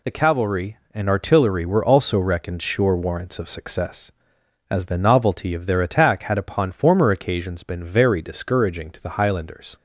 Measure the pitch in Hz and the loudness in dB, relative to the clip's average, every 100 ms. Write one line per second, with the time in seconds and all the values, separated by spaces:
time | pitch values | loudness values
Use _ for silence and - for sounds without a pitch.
0 | - - 156 143 107 95 98 - _ 107 | -8 0 2 2 0 -2 -4 -12 _ -4
1 | 98 98 - 160 117 92 85 107 107 139 | 0 0 4 4 6 0 0 0 4 4
2 | - 104 92 87 - 87 - - 98 90 | 4 0 0 -2 -4 -8 -6 0 2 2
3 | 90 87 87 - 85 - - - 87 - | -2 -4 -8 -12 -12 -12 -8 -6 -6 -8
4 | - _ _ _ _ _ _ 95 90 90 | -20 _ _ _ _ _ _ -6 -2 0
5 | 101 127 113 92 92 85 90 90 87 - | 4 4 4 0 -6 -6 -2 0 0 4
6 | 156 98 - 101 - - 95 - 147 185 | 2 2 -2 -4 -2 -4 -4 0 2 4
7 | 127 95 - 87 92 87 - 87 85 101 | 2 0 -2 -4 -6 -10 -10 -10 0 2
8 | 127 90 - - - 127 104 85 80 - | 4 2 -4 -12 -2 0 0 -4 -12 -12
9 | 95 - 104 92 80 - - - | -10 -2 0 0 -6 -14 -20 -20